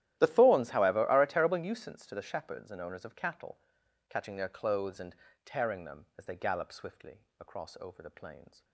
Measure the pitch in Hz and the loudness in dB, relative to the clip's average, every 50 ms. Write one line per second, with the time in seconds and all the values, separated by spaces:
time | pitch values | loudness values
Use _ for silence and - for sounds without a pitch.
0 | _ _ _ _ 170 160 - - 247 262 208 139 120 - - 120 98 95 95 107 | _ _ _ _ 2 4 8 8 8 8 8 6 2 0 2 4 4 4 4 4
1 | 113 - 127 135 143 143 - 170 160 170 180 175 165 185 226 - - - - - | 2 4 6 4 4 4 2 2 2 2 2 0 -4 -6 -8 -8 -10 -16 -16 -18
2 | - - - 101 95 - - 156 - - 82 60 - 104 104 90 87 87 92 92 | -16 -10 -10 -10 -8 -6 -8 -8 -8 -8 -12 -12 -12 -12 -10 -10 -8 -8 -10 -10
3 | - 113 _ - - 175 - _ - - - _ _ _ _ _ _ _ _ _ | -14 -16 _ -8 -8 -8 -8 _ -16 -16 -16 _ _ _ _ _ _ _ _ _
4 | _ _ - 104 - - 101 98 95 92 - - - 110 104 98 98 98 92 - | _ _ -8 -6 -6 -6 -8 -6 -6 -8 -8 -4 -2 -2 0 0 -2 -6 -8 -10
5 | 92 85 - _ _ - _ _ _ - - 143 120 113 101 92 82 76 69 73 | -14 -14 -14 _ _ -20 _ _ _ -10 -4 -4 -2 -2 -4 -6 -10 -14 -16 -16
6 | - _ _ - - - 92 90 - 104 92 87 85 _ - - - 98 _ _ | -20 _ _ -18 -14 -12 -12 -6 -4 -2 -2 -2 -4 _ -10 -14 -14 -16 _ _
7 | - - - 101 _ _ _ _ - - - 98 80 - - - - 92 87 - | -20 -20 -20 _ _ _ _ _ -20 -14 -12 -12 -12 -12 -14 -14 -14 -14 -14 -16
8 | 82 76 _ - - 82 71 69 - - _ _ _ _ | -20 -20 _ -16 -18 -18 -18 -18 -20 -20 _ _ _ _